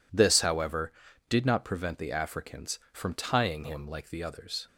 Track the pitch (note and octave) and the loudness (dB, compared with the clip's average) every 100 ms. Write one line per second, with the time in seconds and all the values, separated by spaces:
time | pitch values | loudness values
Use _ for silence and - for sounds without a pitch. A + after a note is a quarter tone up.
0 | _ F#2+ G2 - F2 D#2+ D#2+ D#2+ D#2+ - | _ 6 8 8 4 0 -2 -2 -6 -10
1 | - _ _ A#2 B2+ A#2 - F2 F2 E2+ | -20 _ _ 2 4 0 0 -4 -4 -4
2 | D2 D2+ D#2 - - - - - _ - | -4 -2 -4 -6 -10 -12 -10 -10 _ -6
3 | F#2 E2 - B2 A2 D#2 C#2+ D2+ D2 D2+ | -6 -4 0 2 2 -2 -8 -8 -8 -10
4 | - E2 E2 - F2 - - | -10 -8 -8 -10 -10 -10 -10